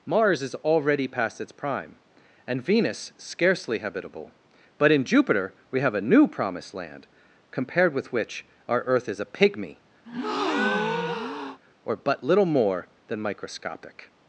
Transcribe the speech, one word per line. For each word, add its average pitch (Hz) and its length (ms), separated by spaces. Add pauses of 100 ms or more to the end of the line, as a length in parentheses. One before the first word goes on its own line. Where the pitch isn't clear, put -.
Mars 180 360
is 131 140
already 143 520
past 123 320
its 104 120
prime, 110 460 (500)
and 127 140
Venus 165 560
scarcely 165 640
habitable, 85 520 (480)
but 147 120
in 143 120
Jupiter 120 500 (160)
we 131 120
have 135 120
a 101 80
new 165 260
promised 92 460
land, 78 320 (460)
compared 165 420
with 135 180
which - 360 (200)
our 120 200
earth 123 200
is 98 120
a 101 60
pygmy, 110 520 (2000)
or 113 100
but 131 280
little 185 240
more 104 400 (200)
than 113 120
microscopic." - 880 (180)